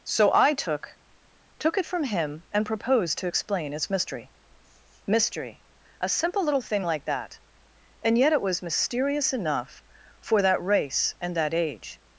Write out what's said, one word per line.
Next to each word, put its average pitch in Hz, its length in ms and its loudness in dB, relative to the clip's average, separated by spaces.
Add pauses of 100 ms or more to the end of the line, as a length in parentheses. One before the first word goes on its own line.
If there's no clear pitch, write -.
So - 300 4
I 277 220 6
took - 420 -4 (640)
took 320 180 2
it 359 80 0
from 349 200 -2
him 165 460 -2
and 214 140 2
proposed 214 540 0
to 185 80 -4
explain 165 480 -2
its - 160 -6
mystery. 160 420 -4 (720)
Mystery! 156 600 -2 (340)
a 190 80 -2
simple 349 360 0
little 285 180 2
thing 196 240 -2
like 165 220 -2
that; 127 340 -4 (640)
and 233 160 4
yet 294 140 6
it 285 80 2
was 185 200 -2
mysterious 262 720 -2
enough, 151 520 -2 (340)
for 214 220 2
that 190 200 2
race 180 600 0
and 180 160 -4
that 156 160 0
age. 160 480 -4 (180)